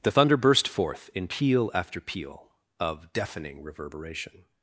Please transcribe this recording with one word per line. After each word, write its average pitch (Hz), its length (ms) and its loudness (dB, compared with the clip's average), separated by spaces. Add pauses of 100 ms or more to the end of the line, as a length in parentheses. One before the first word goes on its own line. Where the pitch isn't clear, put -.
The 107 80 2
thunder 143 280 6
burst 131 280 6
forth - 480 -4
in 92 140 -6
peal 127 480 0
after 87 260 -4
peal - 520 -10 (260)
of 82 340 -4
deafening 76 500 -8
reverberation. 80 800 -12 (180)